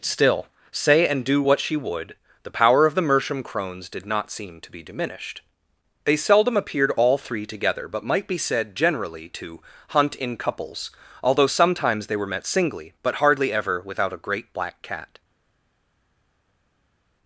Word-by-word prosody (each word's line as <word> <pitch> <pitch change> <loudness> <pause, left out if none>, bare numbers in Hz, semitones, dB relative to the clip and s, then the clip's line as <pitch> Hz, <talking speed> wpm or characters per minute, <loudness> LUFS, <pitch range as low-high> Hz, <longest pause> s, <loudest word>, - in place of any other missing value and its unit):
Still, - - +2 0.2
say 155 +4 +5
and 140 -3 -1
do 140 +2 +2
what 140 0 +4
she 155 - -1
would, 145 - -6 0.3
the - - -11
power 125 +7 +6
of 155 - 0
the 185 - +2
Mersham 135 -2 +1
crones 90 -3 -7
did 95 - -10
not 105 0 -3
seem 90 -6 -10
to - - -16
be 85 - -13
diminished. - - -8 0.6
They 150 - +5
seldom 210 +8 +4
appeared 140 -8 +1
all 125 +4 +4
three 115 -6 -7
together, 105 -1 -2
but 110 0 -7
might 190 +11 -1
be 180 -2 -2
said, 110 -8 -2
generally, 120 - -1
to 80 -1 -11 0.3
"hunt 145 -1 +2
in 120 -3 -5
couples," - - -6 0.3
although 135 +2 +4
sometimes 170 - +2
they - - -3
were 100 -1 -4
met 95 - -5
singly, 145 - -1
but 125 - -1
hardly 145 -2 +3
ever 105 -4 -1
without 95 +1 -3
a - - -12
great - - -5
black - - -6
cat. - - -10
130 Hz, 165 wpm, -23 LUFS, 105-145 Hz, 0.6 s, power